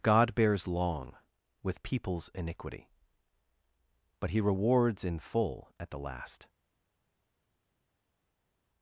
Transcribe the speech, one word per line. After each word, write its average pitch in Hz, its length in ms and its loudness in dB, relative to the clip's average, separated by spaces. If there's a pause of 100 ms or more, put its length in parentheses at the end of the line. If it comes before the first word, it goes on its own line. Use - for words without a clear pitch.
God 110 300 6
bears 107 340 2
long 87 480 -2 (460)
with 92 220 -4
people's 92 500 -4
iniquity, 82 560 -8 (1300)
but 87 120 -2
he 107 100 2
rewards 107 640 2
in 85 140 -2
full 76 600 -4
at 85 120 -10
the 71 80 -8
last. 67 480 -10 (2250)